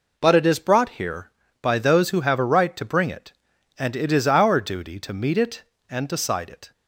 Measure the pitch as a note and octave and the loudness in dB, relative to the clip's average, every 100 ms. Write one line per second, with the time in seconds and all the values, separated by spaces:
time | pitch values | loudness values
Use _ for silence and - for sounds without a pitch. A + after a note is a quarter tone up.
0 | _ _ D#3+ E3 D#3+ D#3 - G#3 A#3+ - | _ _ 4 4 4 0 2 2 2 -6
1 | F2 E2 - _ _ _ B2 A#2 C3 E3 | -8 -8 -14 _ _ _ -2 0 2 2
2 | F3+ F#3+ C#3 C3 B2 E3 F3+ - A2+ E3 | 2 -2 0 0 2 2 0 -6 -4 -2
3 | E3 E2 - _ _ _ _ - C3 A#2 | -2 -8 -18 _ _ _ _ -6 -6 -4
4 | D3 D3+ B2+ C#3+ G#3+ D#3+ G2+ F2+ E2+ F#2 | 0 2 4 4 4 2 -2 -8 -8 -12
5 | - G2 B2+ F3 A#3 - _ _ _ B2 | -10 -6 -2 -2 -2 -6 _ _ _ -8
6 | C#3 E3 - F#2+ E2+ - - _ | -6 -6 -4 -4 -6 -16 -20 _